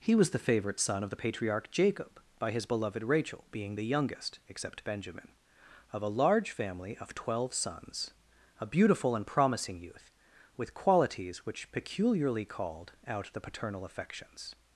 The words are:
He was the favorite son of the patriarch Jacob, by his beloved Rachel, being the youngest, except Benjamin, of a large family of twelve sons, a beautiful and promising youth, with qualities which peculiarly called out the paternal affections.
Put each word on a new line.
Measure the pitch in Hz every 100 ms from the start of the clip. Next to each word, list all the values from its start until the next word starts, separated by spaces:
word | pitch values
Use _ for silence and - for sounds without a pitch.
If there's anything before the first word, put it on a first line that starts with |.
He | -
was | 226 175
the | 127 -
favorite | 110 101 101
son | - 98
of | 98
the | 107
patriarch | 117 - 113 107 -
Jacob, | - 202 196 - - _ _
by | 113
his | 113
beloved | 107 117 110 107
Rachel, | 110 - - - _
being | 110 101
the | 104
youngest, | 110 143 139 - - - -
except | 98 - -
Benjamin, | - 104 92 85 - _ _ _ - - _
of | 107
a | 104 107
large | 151 214 196
family | - 101 90 92 117
of | -
twelve | - - 117 127
sons, | - - 85 - - - _ _ _ _ _
a | 107
beautiful | 156 220 180 131
and | 113
promising | 101 - 135 117 - 90
youth, | 87 - - _ _ _ -
with | - 117
qualities | - - 185 131 - 90 87 -
which | - -
peculiarly | 147 - - 226 202 143 113
called | 104 - 90 80 87 - -
out | 107 95
the | 107
paternal | - - 110 98 92
affections. | - 95 - - - - - _